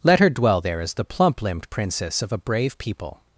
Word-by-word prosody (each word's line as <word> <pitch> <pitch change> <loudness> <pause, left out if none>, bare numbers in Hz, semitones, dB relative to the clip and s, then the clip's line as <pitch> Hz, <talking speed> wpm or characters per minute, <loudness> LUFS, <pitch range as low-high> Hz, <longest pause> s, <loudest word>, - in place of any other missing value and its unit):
Let 180 +3 +7
her 200 -1 +8
dwell 115 - +3
there 85 -1 -4
as 85 - -4
the - - -3
plump 175 - +1
limbed 90 -6 -5
princess 100 -5 -2
of - - -7
a - - -2
brave 120 +4 -2
people. 110 -4 -9
110 Hz, 230 wpm, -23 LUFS, 90-150 Hz, -, her